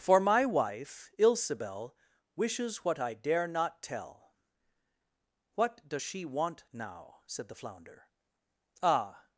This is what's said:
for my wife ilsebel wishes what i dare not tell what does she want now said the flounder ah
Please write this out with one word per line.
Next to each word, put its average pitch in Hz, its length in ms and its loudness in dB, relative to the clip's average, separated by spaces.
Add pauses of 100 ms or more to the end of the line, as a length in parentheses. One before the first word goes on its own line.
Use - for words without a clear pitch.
for 190 180 8
my 208 240 4
wife 135 760 -2
ilsebel 120 760 0 (400)
wishes 226 480 -2
what 165 160 0
i 120 140 -2
dare 156 340 0
not 165 360 -2
tell - 500 -10 (1200)
what 233 340 -2
does 139 140 -6
she 185 260 -8
want 151 460 -6
now 101 560 -14
said - 220 -12
the 117 60 -14
flounder 90 500 -16 (760)
ah 123 440 2 (120)